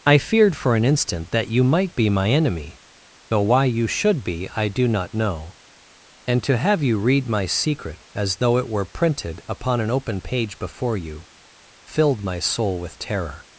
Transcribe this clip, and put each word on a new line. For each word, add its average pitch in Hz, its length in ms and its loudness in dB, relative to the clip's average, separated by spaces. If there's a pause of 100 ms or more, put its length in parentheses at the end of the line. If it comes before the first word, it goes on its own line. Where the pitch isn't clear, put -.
I 147 120 6
feared 208 380 4
for 123 200 2
an 110 80 2
instant 117 480 0
that 113 180 -2
you 117 140 2
might 170 320 2
be 110 140 2
my 98 200 2
enemy, 110 500 0 (500)
though 107 120 2
why 120 240 4
you 117 200 0
should 165 380 0
be 90 320 -6
I 107 120 0
do 123 200 0
not 98 260 -2
know, 90 420 -4 (720)
and 123 180 2
to 131 120 2
have 165 260 0
you 117 160 2
read 127 300 2
my 104 180 0
secret - 580 -4 (100)
as 104 220 -2
though 120 200 2
it 123 120 0
were 104 180 -2
printed 98 600 -2
upon 120 340 -2
an 110 100 -2
open 113 320 -4
page 117 360 -4
before 113 380 -4
you, 80 300 -8 (600)
filled 143 360 0
my 90 180 -4
soul 95 400 -2
with 87 180 -8
terror. 82 480 -6 (140)